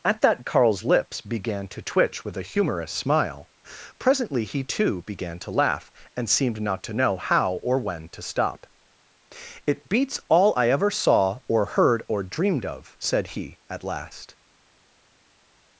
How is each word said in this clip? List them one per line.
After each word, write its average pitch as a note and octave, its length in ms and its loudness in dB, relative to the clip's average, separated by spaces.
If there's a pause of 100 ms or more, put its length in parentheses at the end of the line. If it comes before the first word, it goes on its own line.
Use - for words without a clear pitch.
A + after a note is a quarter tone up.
At G3+ 180 2
that - 260 2
Karl's A2+ 360 4
lips B2+ 380 0
began G2+ 460 -4
to - 160 -12
twitch - 420 0
with F#2 100 -6
a G2 60 -4
humorous G2 500 -2
smile; F#2 600 -2 (480)
presently A#3+ 460 0
he C3+ 200 -4
too B2+ 400 0
began F2 380 -8
to G#2+ 100 -8
laugh, G#2+ 400 0 (240)
and A#2+ 140 -4
seemed A#2 320 0
not G2+ 240 -2
to G#2+ 80 -8
know A2 240 0
how G#2 380 0
or B2+ 260 0
when E2+ 300 -6
to - 120 -14
stop. - 440 -2 (1000)
"It C#3+ 220 -2
beats C4 400 0
all F#3 280 6
I A#2+ 140 4
ever D#3 180 2
saw G#2+ 600 4
or A2 160 4
heard B2 420 2
or G#2 160 -2
dreamed D3+ 420 0
of," C#2+ 360 -10
said G#2 280 0
he, D#2+ 300 -8 (100)
at F#2 140 -8
last. D#2+ 540 -8 (1400)